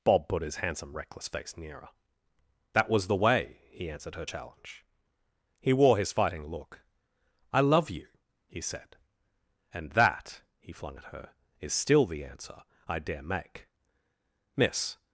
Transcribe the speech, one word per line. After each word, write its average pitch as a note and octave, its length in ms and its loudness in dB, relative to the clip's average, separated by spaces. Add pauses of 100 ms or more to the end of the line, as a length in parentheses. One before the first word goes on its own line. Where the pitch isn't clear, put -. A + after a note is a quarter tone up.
Bob F#2 240 6
put E2+ 140 -2
his D2+ 160 -6
handsome D2+ 360 -6
reckless - 340 -12
face - 300 -10
nearer. D#2 320 -14 (840)
That A2 160 2
was G2+ 180 2
the G2+ 80 2
way G2+ 420 2 (120)
he F2 200 -8
answered D#2 260 -10
her D#2 100 -8
challenge. - 640 -14 (760)
He C3 120 2
wore C3 240 8
his G2 160 -2
fighting F2+ 320 0
look. - 380 -12 (720)
"I C3 80 4
love D3 300 4
you," E2 160 -8 (400)
he - 140 -10
said. - 360 -10 (760)
"And D#2+ 200 -8
that," G#2 500 2 (180)
he - 120 -16
flung C2+ 260 -12
at - 140 -18
her, - 200 -14 (300)
"is D#2 120 -6
still C#3 340 4
the D2+ 180 -8
answer - 380 -16 (240)
I E2 120 -2
dare D2+ 240 -6
make." - 460 -8 (880)
Miss - 400 0 (160)